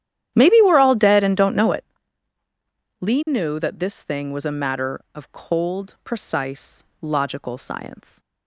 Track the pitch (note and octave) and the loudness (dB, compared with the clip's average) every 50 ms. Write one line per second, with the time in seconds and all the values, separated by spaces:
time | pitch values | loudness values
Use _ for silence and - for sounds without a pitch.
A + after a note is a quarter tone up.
0 | _ _ _ _ _ _ _ A3+ B3+ F4+ A4 A#4 G#4+ F#4+ F4 C#4 C4+ C4 C4 G#3+ | _ _ _ _ _ _ _ 4 6 6 8 6 6 6 6 6 4 4 4 4
1 | A3+ G3+ G#3 G#3 G3+ G3 G3 F3+ G3 G3 - G3 A3 G#3 - - _ _ _ _ | 4 4 4 4 2 2 0 0 0 0 2 0 0 0 -2 -4 _ _ _ _
2 | _ _ _ _ _ _ _ _ _ _ _ _ _ _ _ _ _ _ _ _ | _ _ _ _ _ _ _ _ _ _ _ _ _ _ _ _ _ _ _ _
3 | F3+ F#3 A#3+ C#4 D#4 D#4 D4 A3 E3+ D3+ D3+ D#3 - - - D3 F3 G3+ - - | -2 -2 0 0 0 -2 -2 -2 -2 -2 -2 -2 -4 -4 -4 -4 -6 -6 -6 -10
4 | _ - D3 C#3+ C#3+ C#3+ C#3 C#3+ C#3+ D3+ D3 D3 C#3+ C3 C3+ C3 C3 C3 C3+ - | _ -6 -6 -6 -4 -6 -6 -6 -4 -4 -4 -4 -4 -4 -4 -4 -4 -6 -6 -10
5 | _ _ _ D3+ - _ _ - - _ E3+ E3 E3+ E3+ F3+ G3 G3 G3 _ _ | _ _ _ -18 -18 _ _ -20 -6 _ -2 -2 -2 -2 -4 -6 -10 -12 _ _
6 | _ - A#3+ A3 - - - C#3+ C3+ C3+ C#3 - - - - - _ _ _ _ | _ -8 -8 -8 -6 -6 -6 -4 -4 -6 -10 -12 -16 -20 -20 -20 _ _ _ _
7 | - D3+ D3+ C#3+ C#3 C3+ - - - B2 A#2+ C3 - - - G1+ - - - - | -6 -4 -2 -2 -2 -4 -6 -10 -8 -10 -10 -10 -10 -12 -10 -10 -10 -14 -16 -18
8 | _ - _ _ _ _ _ _ _ | _ -20 _ _ _ _ _ _ _